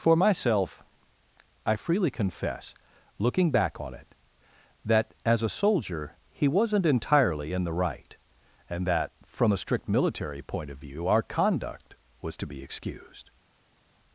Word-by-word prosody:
For 165 0 +7
myself, 125 - +2 0.8
I 110 - +2
freely 170 - +1
confess, 100 -8 -4 0.5
looking 155 - +3
back 100 - +2
on - - -7
it, - - -18 0.7
that 110 0 +3
as 115 -1 +3
a - - +3
soldier 105 - 0
he 140 - +1
wasn't 200 +3 +3
entirely 115 - +3
in 90 0 -1
the 85 - -3
right, 85 -5 -3 0.5
and 90 +1 -3
that 85 -2 +1 0.2
from 115 -3 +2
a 100 - +2
strict - - -2
military 70 -1 0
point 75 +1 -6
of 70 - -12
view 70 -1 -6
our - - +6
conduct - - -2 0.2
was - - -5
to - - -5
be 70 -2 -10
excused. 70 - -8
110 Hz, 145 wpm, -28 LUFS, -, 0.8 s, For